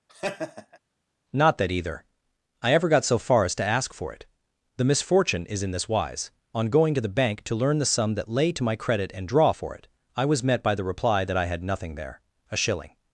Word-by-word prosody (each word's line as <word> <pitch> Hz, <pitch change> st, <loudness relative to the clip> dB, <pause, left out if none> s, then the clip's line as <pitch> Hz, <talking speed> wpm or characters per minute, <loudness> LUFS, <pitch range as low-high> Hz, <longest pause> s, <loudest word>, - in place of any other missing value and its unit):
"Not 155 Hz, +4 st, +5 dB
that 95 Hz, -2 st, 0 dB
either; 90 Hz, -1 st, -5 dB, 0.6 s
I 120 Hz, +6 st, +3 dB
ever 170 Hz, +2 st, +5 dB
got 155 Hz, -, +5 dB
so 120 Hz, -, +3 dB
far 120 Hz, -1 st, +3 dB
as 90 Hz, -, -1 dB
to -, -, -2 dB
ask -, -, 0 dB
for -, -, -9 dB
it. -, -, -20 dB, 0.5 s
The 125 Hz, -, 0 dB
misfortune 145 Hz, -, +2 dB
is 100 Hz, -2 st, -5 dB
in 95 Hz, -2 st, -4 dB
this 90 Hz, -1 st, -3 dB
wise: -, -, -3 dB, 0.2 s
on 115 Hz, -1 st, -1 dB
going 155 Hz, +2 st, +4 dB
to 135 Hz, -, 0 dB
the 110 Hz, -, -3 dB
bank 105 Hz, +1 st, -1 dB
to 115 Hz, -, -3 dB
learn 140 Hz, +6 st, +1 dB
the 140 Hz, -, 0 dB
sum 110 Hz, -3 st, +2 dB
that 105 Hz, -, -6 dB
lay 145 Hz, +8 st, +1 dB
to 130 Hz, -, -4 dB
my 110 Hz, -1 st, 0 dB
credit 105 Hz, -4 st, -2 dB
and 95 Hz, -2 st, -9 dB
draw -, -, +5 dB
for -, -, -5 dB
it, -, -, -22 dB, 0.3 s
I 125 Hz, -, 0 dB
was 150 Hz, -4 st, +1 dB
met 125 Hz, -2 st, +1 dB
by 105 Hz, -2 st, +1 dB
the 100 Hz, -, -5 dB
reply 95 Hz, +1 st, 0 dB
that 95 Hz, 0 st, -3 dB
I 90 Hz, -1 st, 0 dB
had 85 Hz, 0 st, -6 dB
nothing 90 Hz, -4 st, -5 dB
there, 75 Hz, -, -12 dB, 0.3 s
a -, -, -6 dB
shilling. -, -, -1 dB
110 Hz, 230 wpm, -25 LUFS, 95-135 Hz, 0.6 s, Not